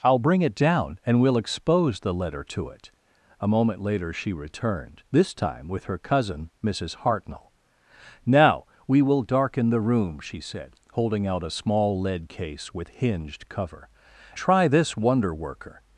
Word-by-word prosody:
I'll 130 Hz, +1 st, +6 dB
bring 170 Hz, +8 st, +4 dB
it 155 Hz, -, +1 dB
down 155 Hz, +3 st, +2 dB
and 120 Hz, 0 st, +4 dB
we'll 130 Hz, -1 st, +5 dB
expose 145 Hz, -, +1 dB
the 95 Hz, -2 st, -3 dB
letter 85 Hz, -6 st, -5 dB
to -, -, -7 dB
it." -, -, -20 dB, 0.5 s
A 100 Hz, -, -3 dB
moment 110 Hz, -2 st, +2 dB
later 100 Hz, -4 st, -3 dB
she 100 Hz, +4 st, -5 dB
returned, 75 Hz, -2 st, -6 dB
this -, -, +4 dB
time 75 Hz, -, -5 dB
with 95 Hz, +1 st, -7 dB
her 95 Hz, -3 st, -6 dB
cousin 95 Hz, -, -1 dB
Missus 90 Hz, -6 st, -4 dB
Hartnell. -, -, -3 dB, 0.7 s
"Now 145 Hz, +5 st, +7 dB, 0.2 s
we 140 Hz, +2 st, +6 dB
will 140 Hz, 0 st, +3 dB
darken 130 Hz, -1 st, +1 dB
the 115 Hz, -1 st, +2 dB
room," 105 Hz, -9 st, 0 dB
she -, -, -11 dB
said, -, -, -11 dB, 0.2 s
holding 110 Hz, -4 st, -1 dB
out 90 Hz, -2 st, -2 dB
a 80 Hz, -, -7 dB
small 105 Hz, +1 st, 0 dB
lead 90 Hz, -4 st, -4 dB
case 75 Hz, -5 st, -10 dB
with 85 Hz, 0 st, -8 dB
hinged 80 Hz, -, -5 dB
cover, -, -, -9 dB, 0.5 s
"try 185 Hz, -2 st, +5 dB
this 155 Hz, -1 st, +3 dB
wonder 110 Hz, -6 st, +2 dB
worker. 80 Hz, -, -12 dB
105 Hz, 165 wpm, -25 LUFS, 90-130 Hz, 0.7 s, Now